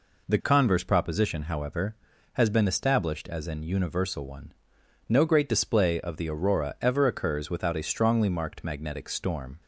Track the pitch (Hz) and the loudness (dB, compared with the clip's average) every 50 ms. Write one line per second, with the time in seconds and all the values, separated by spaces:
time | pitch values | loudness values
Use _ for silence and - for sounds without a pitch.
0 | _ _ _ _ _ - 104 101 - - 143 143 135 107 92 87 - - 101 90 | _ _ _ _ _ 0 0 0 4 4 4 6 6 6 4 2 4 4 2 2
1 | 85 - 80 92 110 - - 78 76 80 82 73 73 73 - 85 92 107 107 _ | 4 2 0 0 0 0 0 -6 -4 -4 -4 -4 -4 -4 -2 -2 -2 -2 -4 _
2 | _ _ _ _ _ _ _ - 120 107 104 113 104 95 90 - - 135 139 123 | _ _ _ _ _ _ _ 2 2 4 4 2 2 2 0 0 0 2 2 2
3 | 82 80 78 - - - 82 82 78 82 78 78 80 80 92 98 92 82 73 90 | 0 -2 -4 -4 -6 -8 -8 -6 -4 -4 -6 -6 -4 -2 0 0 0 0 0 -2
4 | 92 - - 78 69 67 69 69 71 73 - _ _ _ _ _ _ _ _ _ | -2 -2 -4 -8 -8 -8 -10 -14 -14 -16 -20 _ _ _ _ _ _ _ _ _
5 | _ - 117 131 160 151 165 151 143 - 110 - - _ - 107 95 87 85 82 | _ 2 2 2 4 4 4 2 2 2 -2 -2 -2 _ 2 4 4 4 2 0
6 | - 87 80 78 82 78 78 76 87 98 98 82 73 71 - _ - 123 123 143 | -4 -6 -6 -4 -4 -4 -2 0 0 2 2 2 0 -2 -4 _ -2 -2 0 2
7 | 143 127 - - - 82 73 73 73 - 90 82 - 87 82 82 80 - - - | 0 0 0 -2 -2 -2 -2 -2 -4 -4 -6 -2 -2 -2 -2 -2 -4 -4 -2 0
8 | 113 113 117 117 110 98 90 85 80 78 - - - 85 76 71 76 76 73 73 | 2 2 2 2 2 0 0 -2 -4 -6 -8 -8 -8 -8 -6 -6 -6 -6 -6 -8
9 | - - - - - 92 85 73 65 64 69 - _ | -8 -8 -10 -6 -4 -4 -4 -4 -6 -10 -12 -14 _